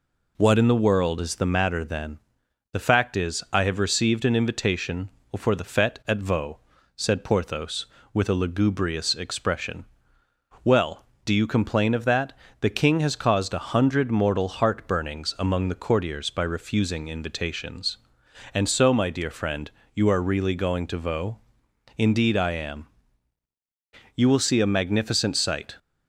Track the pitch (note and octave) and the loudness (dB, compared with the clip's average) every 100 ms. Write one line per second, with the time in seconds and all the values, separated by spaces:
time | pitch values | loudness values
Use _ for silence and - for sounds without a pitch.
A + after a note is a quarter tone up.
0 | _ _ _ - G#2+ A2 A#2 A#2+ G#2+ F#2+ | _ _ _ 2 4 6 4 4 4 4
1 | F2 E2+ E2+ - F#2 F#2 F#2+ E2+ D#2+ D#2 | 2 -2 -4 -2 0 2 0 -2 -4 -6
2 | D#2 D#2+ _ _ _ _ _ G2+ - B2 | -8 -12 _ _ _ _ _ -4 2 2
3 | A#2+ G2 E2+ D#2+ - G2 G2 F#2+ G2 - | 2 -2 -2 -4 -2 0 0 0 -2 2
4 | A2+ A2+ B2 A#2 A#2 A2 G#2+ F2+ - F2 | 2 2 2 2 0 0 -2 -2 -4 -6
5 | G2 _ _ G2 - F#2+ F#2 - A2 - | -8 _ _ -4 -2 -2 -2 0 0 -2
6 | - G#2 F#2+ F2 D2 D#2 _ _ _ - | -4 -4 0 -2 -2 -12 _ _ _ -8
7 | - G2 - G2+ E2+ D2+ D#2 - - - | -2 -2 0 0 0 -8 -8 -10 -12 -20
8 | _ G#2+ G2 F#2 F2+ F2 G#2 F#2+ F2+ D#2+ | _ -2 0 0 0 2 0 2 -2 -2
9 | - D#2 F2 - - E2+ - E2+ - _ | -4 -4 -6 -4 -4 -4 -6 -12 -18 _
10 | _ _ _ _ _ - - B2+ D#2+ - | _ _ _ _ _ -4 4 4 4 -6
11 | _ _ - G#2 A2 A#2+ G#2 A2 G#2+ A#2 | _ _ 0 0 2 0 2 2 2 0
12 | A#2+ B2 C3+ _ - _ B2 - D3+ D#3+ | 0 0 -2 _ -20 _ -2 2 2 4
13 | D3+ - A#2+ G2+ F#2+ F2 - A#2 C3+ C#3 | 0 0 2 2 0 -6 -2 2 2 2
14 | B2+ A2 G2+ F#2+ F#2+ - A2+ G2+ - F2 | 0 2 2 2 -2 0 0 0 -4 -4
15 | D#2 D2+ D2+ - F#2+ F#2 F#2 F2 - A2 | -4 -8 -8 -2 0 2 0 -4 0 0
16 | F2 D2 D2 - E2+ E2+ - G#2 F2+ E2+ | 0 -6 -6 -4 -4 -4 -2 -2 0 -4
17 | D#2 D#2+ D#2+ - E2+ - E2 E2+ - - | -8 -8 -10 -6 -6 -6 -12 -8 -8 -10
18 | _ _ _ - - G2+ G2+ - C3 B2 | _ _ _ -20 -6 -2 -2 2 4 4
19 | F#2 E2+ D#2+ - E2 D2 D2+ _ _ - | 0 -2 -6 -6 -6 -6 -10 _ _ 0
20 | G#2 F#2 F#2 G2 F#2+ F2+ F#2 F2+ F2 F2 | 2 2 2 0 0 -2 -2 -2 -4 -6
21 | E2+ D#2+ F#2+ A2+ _ _ _ _ _ - | -4 -4 -6 -10 _ _ _ _ _ 0
22 | A2 A2 A#2 G2+ F2 E2 D2+ D2 D#2 _ | 2 2 2 2 0 -4 -8 -12 -16 _
23 | _ _ _ _ _ _ _ _ _ - | _ _ _ _ _ _ _ _ _ -20
24 | _ - B2 C3+ - A#2+ G2+ G2 F#2 G#2 | _ 2 4 4 2 2 2 2 0 -2
25 | A2 A2+ - - - D2+ - - _ _ | 0 -2 -2 -2 -4 -4 -8 -20 _ _